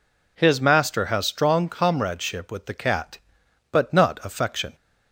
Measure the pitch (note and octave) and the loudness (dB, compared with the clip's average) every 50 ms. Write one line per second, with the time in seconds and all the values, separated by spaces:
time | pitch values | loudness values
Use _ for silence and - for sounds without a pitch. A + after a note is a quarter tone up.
0 | _ _ _ _ _ _ _ - E3 E3 C#3+ C3 C3 C#3 D3 D#3 D3 - - A2+ | _ _ _ _ _ _ _ 2 2 2 4 4 4 4 4 4 2 0 -4 -4
1 | G2 - A#2 G2+ F#2+ - - - D3 D3+ D#3+ E3+ F3 E3 - - F3 F3+ E3+ C#3 | -2 -2 -2 -2 -2 -4 -2 0 2 2 2 2 0 -4 -4 -2 0 0 0 0
2 | A2 F#2 F2 E2+ - - - F2+ E2 - G#2+ F#2+ _ - G2+ - - B2+ G#2+ E2 | -2 -4 -4 -6 -8 -8 -8 -10 -10 -10 -12 -12 _ -12 -14 -4 -2 -2 -2 -2
3 | - _ - - _ _ _ _ _ _ _ _ _ _ - D#3+ - - - F3+ | -4 _ -18 -20 _ _ _ _ _ _ _ _ _ _ 2 2 2 4 4 4
4 | F3 G2 - - - - - - B2 A2 - - - - - _ _ _ _ _ | 4 4 0 -8 -12 -12 -4 -4 -4 -4 -4 -8 -10 -10 -12 _ _ _ _ _
5 | _ _ | _ _